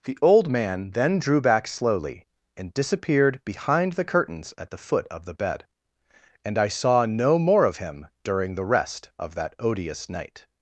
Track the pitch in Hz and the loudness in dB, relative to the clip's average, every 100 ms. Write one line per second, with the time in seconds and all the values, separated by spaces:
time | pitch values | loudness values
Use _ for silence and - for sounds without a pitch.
0 | - 131 156 214 175 123 104 92 98 107 | -10 2 6 6 6 0 0 -4 -4 0
1 | 143 190 139 147 127 110 - - 120 98 | 0 0 2 2 4 2 0 -2 0 0
2 | 73 62 _ _ _ - 92 139 139 190 | -4 -10 _ _ _ -12 -6 -4 -2 -4
3 | - 143 139 131 - 98 - 156 185 175 | 0 4 4 0 -10 -8 0 0 0 -4
4 | 175 180 - 160 - - 92 - - 127 | 0 0 -2 -10 -14 -16 -14 -14 -4 -4
5 | - 80 85 85 98 - - _ _ _ | -2 -12 -12 -6 -6 -6 -12 _ _ _
6 | _ _ _ _ 107 104 104 - 131 123 | _ _ _ _ -4 0 0 0 2 4
7 | 117 110 131 170 165 208 123 87 87 73 | 2 0 2 4 4 4 4 0 -10 -10
8 | 78 _ - 95 92 92 95 117 - - | -18 _ -4 -2 -2 -4 0 0 0 -10
9 | - - 85 85 80 - 117 95 82 76 | -18 -12 -8 -6 -8 -4 -4 -2 -6 -8
10 | - 87 73 - _ _ | -10 -10 -10 -18 _ _